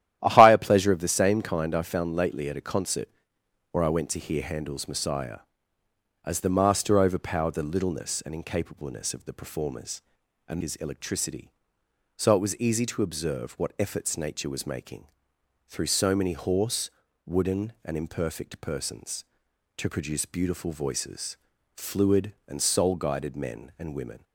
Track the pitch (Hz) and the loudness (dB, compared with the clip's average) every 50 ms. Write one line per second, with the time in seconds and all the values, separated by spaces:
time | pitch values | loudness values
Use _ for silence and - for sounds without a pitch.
0 | _ _ _ _ - 98 - 120 113 110 110 101 - - 107 98 92 101 95 82 | _ _ _ _ -2 6 12 12 12 12 12 8 6 6 4 6 6 4 2 2
1 | 85 85 - - 98 98 104 110 - - - 82 80 80 80 82 85 - - 87 | 0 -2 2 4 4 4 4 2 -2 -4 -2 -2 -2 0 -2 -2 -2 -2 -2 -2
2 | 85 85 82 87 90 85 - 76 73 71 69 69 _ - - 101 92 - - 67 | -2 -2 0 0 0 0 0 -4 -6 -4 -6 -6 _ -4 -2 -2 -2 -2 -4 -6
3 | 55 _ _ _ _ _ _ _ _ _ _ _ _ _ - 87 85 78 80 85 | -6 _ _ _ _ _ _ _ _ _ _ _ _ _ 0 0 2 2 2 0
4 | 76 - - 87 - - 80 71 69 - 80 76 76 73 71 67 - - 71 - | -2 -2 -6 -8 -4 -4 -4 -4 -2 -4 -6 -6 -6 -6 -8 -8 -8 -8 -6 -4
5 | - - 71 69 65 60 52 50 _ _ _ _ _ _ _ _ _ _ _ _ | -4 -2 -4 -4 -4 -6 -10 -16 _ _ _ _ _ _ _ _ _ _ _ _
6 | _ _ _ _ _ 78 85 - - 95 92 95 98 101 101 - - - 104 101 | _ _ _ _ _ -6 -6 -2 0 2 4 6 6 6 4 4 2 4 6 6
7 | 95 92 92 87 - - 92 82 80 82 73 80 78 71 82 95 92 92 82 60 | 6 4 2 0 -4 -2 -2 0 0 -2 -2 -4 -6 -2 -2 -2 0 -2 -2 -4
8 | - - - - - - 78 82 82 - - 85 82 - - _ 71 69 60 52 | -6 -6 -6 -6 -6 -8 -10 -10 -8 -4 -4 -4 -4 -4 -10 _ -10 -10 -10 -8
9 | - - - - - - - - - - - 78 76 73 64 58 - - - - | -8 -8 -8 -8 -12 -14 -14 -12 -14 -10 -6 -4 -4 -4 -6 -8 -10 -12 -12 -12
10 | _ _ _ _ _ _ _ _ _ - 85 85 85 73 - - - 76 69 _ | _ _ _ _ _ _ _ _ _ -8 -6 -6 -4 -6 -6 -8 -8 -8 -8 _
11 | - - 98 - - - 76 73 - - _ _ _ _ _ _ _ _ _ _ | -6 -6 -4 -4 -4 -6 -8 -12 -14 -18 _ _ _ _ _ _ _ _ _ _
12 | _ _ _ - - 113 107 92 98 104 95 - 120 117 113 110 123 113 - - | _ _ _ 0 4 4 4 4 4 -2 -2 0 0 0 0 0 -2 -4 -2 -2
13 | 107 87 80 76 82 80 69 64 60 - - - 87 - - - 101 - - - | -2 -2 -2 -4 -4 -4 -4 -4 -6 -10 -6 -6 -6 -6 -2 -4 -4 -2 -4 -6
14 | - - - 87 80 76 - - - 73 67 67 - 71 65 62 - - - 50 | -4 -4 -6 -4 -6 -6 -6 -6 -6 -6 -6 -6 -6 -6 -8 -8 -10 -12 -16 -16
15 | - _ _ _ _ _ _ _ _ _ _ _ _ _ - - 82 76 - - | -16 _ _ _ _ _ _ _ _ _ _ _ _ _ -6 -4 -2 0 0 2
16 | 104 95 95 98 95 90 82 71 - 95 92 95 104 120 - - - - _ _ | 2 2 4 2 2 0 -2 -4 -2 0 2 2 2 0 -2 -6 -6 -8 _ _
17 | _ _ _ _ _ 80 85 92 90 92 95 98 104 113 113 _ _ 76 80 78 | _ _ _ _ _ -2 0 0 2 2 0 -2 -4 -6 -10 _ _ -6 -4 -4
18 | 80 80 - - 85 80 - - - _ - - - - 76 67 - - 60 53 | -4 -4 -4 -2 -2 -2 -4 -6 -12 _ -12 -12 -8 -6 -6 -4 -6 -8 -10 -10
19 | - - - - - _ _ _ _ _ _ _ _ _ _ - - - - 92 | -12 -10 -12 -12 -12 _ _ _ _ _ _ _ _ _ _ -6 -6 -4 -4 -4
20 | 73 73 76 71 - _ - 87 90 90 87 - - 85 78 73 73 67 62 - | -4 -4 -4 -4 -4 _ -2 -2 -2 -2 -2 -4 -6 -8 -6 -4 -4 -4 -4 -4
21 | - - 50 50 - - - _ _ _ _ _ _ _ _ - - - - 98 | -8 -8 -12 -10 -10 -12 -12 _ _ _ _ _ _ _ _ -14 -14 -6 0 2
22 | 101 98 101 98 95 104 - _ _ - - 71 - - - - 87 92 92 80 | 4 6 6 4 2 0 -12 _ _ -12 -6 -2 0 2 2 4 2 2 2 0
23 | 78 73 69 67 69 73 67 71 69 62 55 57 64 64 _ - 85 80 71 69 | -2 -2 -2 -2 -4 -6 -6 -6 -6 -6 -8 -10 -14 -18 _ -12 -10 -8 -8 -8
24 | 64 57 55 - _ _ | -8 -10 -12 -18 _ _